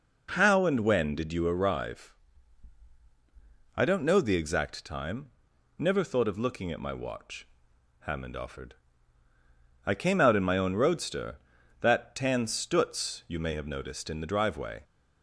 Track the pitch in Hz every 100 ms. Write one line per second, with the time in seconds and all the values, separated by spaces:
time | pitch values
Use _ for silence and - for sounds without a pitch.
0 | _ _ - 175 202 196 185 131 107 98
1 | 76 73 78 85 85 87 98 76 58 60
2 | - _ _ - _ - - - - -
3 | - _ _ - - - - - 131 196
4 | 143 196 117 90 76 82 73 - - 71
5 | 73 117 147 _ _ _ _ - 156 196
6 | 170 127 107 98 123 - 90 78 69 65
7 | 60 52 - - - _ _ _ _ _
8 | - 71 64 62 65 - 62 - _ _
9 | _ _ _ _ _ _ _ _ - 101
10 | 175 196 135 104 92 95 95 98 143 180
11 | - 71 58 - _ _ _ _ 113 117
12 | - - 131 127 113 - - 170 - -
13 | - - - 82 80 78 73 69 67 69
14 | - 78 80 101 107 73 58 55 - _
15 | _ _